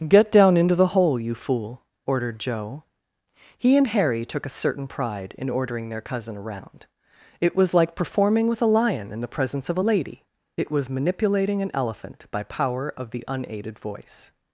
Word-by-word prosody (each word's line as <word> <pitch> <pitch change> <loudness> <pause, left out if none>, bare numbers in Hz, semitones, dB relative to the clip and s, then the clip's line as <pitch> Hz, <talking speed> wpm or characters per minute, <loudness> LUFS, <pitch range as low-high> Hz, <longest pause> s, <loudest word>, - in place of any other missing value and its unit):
"Get 210 +5 +7
down 195 -4 +8
into 175 +1 +5
the 185 +2 +3
hole, 165 -9 +4
you 115 0 -4
fool!" 120 0 -4 0.2
ordered 120 -4 -2
Joe. 115 +4 -6 0.7
He 255 +3 +5
and 280 - +6
Harry 155 - +1
took 145 +3 -6
a 135 - -9
certain 140 -1 -2
pride 105 -8 -6
in 135 - -6
ordering 125 -3 -3
their 110 0 -7
cousin 115 -3 -7
around. 100 -1 -12 0.5
It 175 0 +1
was 185 -2 +3
like 165 -1 +4
performing 205 +6 +2
with 235 0 0
a 220 -1 +4
lion 210 - +1
in 110 +2 -7
the 120 - -4
presence 135 +3 -4
of 175 - -1
a 185 - +1
lady; 205 -8 -1 0.3
it - - -4
was 140 -3 -1
manipulating 195 +8 0
an 195 - -3
elephant 120 -6 -6
by 105 0 -4
power 130 +5 -3
of 130 -3 -9
the 120 -1 -8
unaided 110 -5 -7
voice. 105 -1 -12
135 Hz, 185 wpm, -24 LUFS, 115-190 Hz, 0.7 s, down